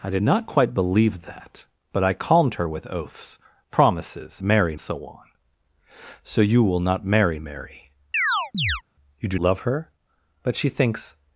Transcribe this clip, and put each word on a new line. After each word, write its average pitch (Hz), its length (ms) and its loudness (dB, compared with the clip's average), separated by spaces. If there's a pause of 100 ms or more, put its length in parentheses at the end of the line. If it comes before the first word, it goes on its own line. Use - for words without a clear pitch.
I 101 60 -8
did 95 140 0
not 190 240 2
quite 123 260 2
believe 95 480 2
that, - 440 -18 (280)
but 95 100 0
I 95 100 2
calmed 156 420 2
her 85 120 -4
with 78 200 -8
oaths, - 500 -10 (320)
promises - 720 0
marry 95 360 2
so 73 260 -6
on. - 180 -18 (1000)
"So - 180 2
you 113 220 6
will 90 160 2
not 92 260 0
marry 95 320 2
Mary? 73 540 -14 (1300)
You 107 100 -4
do 92 100 -2
love 90 220 2
her? 143 280 -4 (540)
But 123 140 -2
she 143 100 -2
thinks... - 480 -2 (200)